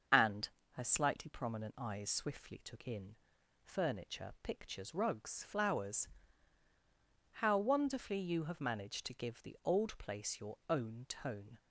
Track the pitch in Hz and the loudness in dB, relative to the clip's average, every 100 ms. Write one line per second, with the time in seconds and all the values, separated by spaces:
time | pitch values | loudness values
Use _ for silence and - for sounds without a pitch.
0 | _ 135 110 101 - _ _ - - - | _ 8 8 2 -6 _ _ -6 0 4
1 | 143 - 147 - 120 110 107 - 120 104 | 2 2 -8 -4 -4 -2 -4 -4 -4 -4
2 | 101 - 147 - - - - - - 107 | -2 -2 -4 -8 -12 -12 -10 -10 -6 -6
3 | 95 110 _ _ _ _ - - 165 104 | -6 -14 _ _ _ _ -6 0 2 0
4 | - - 98 - - - - - 95 165 | -6 -8 -8 -6 -6 -6 -8 -8 -6 0
5 | 220 113 - - - - 208 139 101 107 | 0 0 -6 -10 -4 0 2 2 0 -4
6 | - - - _ _ _ _ _ _ _ | -6 -10 -20 _ _ _ _ _ _ _
7 | _ _ _ - 220 202 208 285 285 262 | _ _ _ 0 4 6 6 6 4 0
8 | - 196 180 170 156 175 131 110 101 - | -2 -2 2 2 0 -2 0 0 -4 -6
9 | - 127 120 113 - - - 185 220 - | -8 -4 -4 -4 -14 -4 2 4 2 -4
10 | - 104 104 - 104 - - 131 110 113 | -6 -4 -4 -6 -8 -8 0 0 0 -6
11 | 123 - 139 104 101 113 _ | -10 -6 -4 -4 -8 -18 _